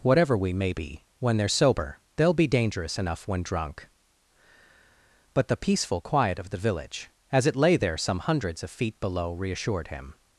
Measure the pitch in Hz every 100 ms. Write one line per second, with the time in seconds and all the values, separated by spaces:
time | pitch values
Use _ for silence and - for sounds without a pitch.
0 | 127 139 160 113 92 90 95 85 76 73
1 | _ _ 123 110 101 - 143 113 76 -
2 | _ - 160 165 151 123 113 98 82 -
3 | 90 82 - 92 85 87 78 - - _
4 | _ _ _ _ _ _ _ _ _ _
5 | _ _ _ - - 123 - 202 - 87
6 | - 147 110 87 87 95 110 85 65 -
7 | - _ _ 135 135 131 175 165 95 80
8 | - 92 - 156 95 80 90 - 113 -
9 | 101 90 87 85 95 87 - 95 76 71
10 | 69 - _